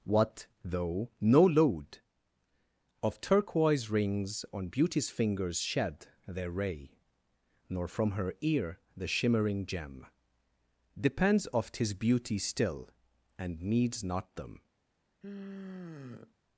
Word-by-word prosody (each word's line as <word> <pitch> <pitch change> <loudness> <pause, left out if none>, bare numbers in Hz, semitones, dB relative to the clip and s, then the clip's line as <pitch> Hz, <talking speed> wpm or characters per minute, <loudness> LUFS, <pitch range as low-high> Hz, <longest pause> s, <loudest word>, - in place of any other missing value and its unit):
What 110 +2 +1 0.2
though 90 +5 -3
no 125 +10 +8
load 150 - +3 1.0
Of 110 -1 -2
turquoise 160 - +3
rings 100 0 -1
on 95 -4 -6
Beauty's 155 - +1
fingers 95 -6 -1
shed - - -2 0.2
Their 90 -1 -6
ray, 85 -7 -5 0.8
nor 90 -1 -4
from 110 +4 -1
her 95 -2 -3
ear 140 - -1 0.2
the - - -6
shimmering 105 -5 +1
gem 75 -9 -8 0.9
Depends; 190 +9 +3
of 115 -3 -2
'tis 110 -4 -2
Beauty 115 +2 +1
still, 95 - -2 0.5
and 85 -3 -7
needs 115 +4 0
not 95 +1 -5
them. - - -13
105 Hz, 105 wpm, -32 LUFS, 90-120 Hz, 1.0 s, no